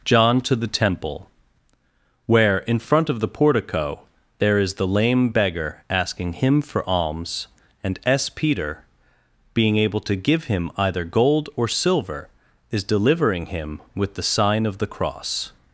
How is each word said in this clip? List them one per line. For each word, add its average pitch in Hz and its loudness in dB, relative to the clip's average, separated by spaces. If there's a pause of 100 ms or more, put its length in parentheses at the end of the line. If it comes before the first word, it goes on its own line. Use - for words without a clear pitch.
John 120 4
to 127 0
the 113 -6
Temple, 87 -2 (960)
where, 110 4
in 117 -2
front 156 2
of 123 -4
the 107 -2
portico, 98 0 (380)
there 104 4
is 98 0
the 95 -2
lame 120 2
beggar 90 -2
asking 90 -2
him 139 2
for - -6
alms, 82 -4 (360)
and 95 -2
S. 135 0
Peter, 90 -4 (680)
being 110 4
able 107 2
to 101 -2
give 147 0
him 87 -2
either 90 -2
gold 139 2
or 117 -2
silver, 110 -2 (420)
is 101 -2
delivering 107 2
him 78 -8 (120)
with 101 -4
the 87 -10
sign 107 0
of 98 -4
the 104 -2
Cross. - -6 (220)